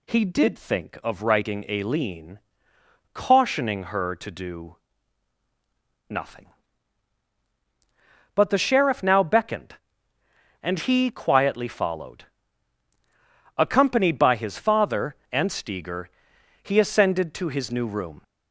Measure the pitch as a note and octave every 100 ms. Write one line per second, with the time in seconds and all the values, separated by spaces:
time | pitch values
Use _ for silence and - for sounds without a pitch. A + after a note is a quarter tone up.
0 | - A#3 G3 G#3+ D#4 B3+ - G2 E2+ -
1 | A#2 F#2+ A2 G#2+ G#2+ G#2 - G#2 G2+ D3+
2 | A#2 E2+ D#2+ G2 _ _ _ _ _ _
3 | _ - - C4 B3+ - A#2 G2+ F2+ G2+
4 | F2+ F2+ G#2+ E2+ F2+ F2 E2 D#2 _ _
5 | _ _ _ _ _ _ _ _ _ _
6 | _ G2 D2+ - - _ _ _ _ _
7 | _ _ _ _ _ _ _ _ _ _
8 | _ _ _ - G3+ G3 - C4+ C#4 -
9 | F#3+ G3 E3+ A3+ - F2 B1+ - _ _
10 | _ _ _ _ _ _ D#3 F3+ - B3+
11 | B3+ - - C3+ C#3 B2 A#2+ - E2+ E2
12 | C2 A#1+ - _ _ _ _ _ _ _
13 | _ _ _ _ _ - D#3+ B3 C#4 A#3+
14 | F#3 C#3 C3+ A#2 G#2+ - - G#3+ G3 A2
15 | C3+ - _ B2+ F3+ - - F#2 E2 F2
16 | F2 _ _ _ _ _ - G3+ G3+ -
17 | F#3+ F3+ E3+ - F3 C3+ B2 B2 A#2 G2+
18 | F2 D2+ _ _ _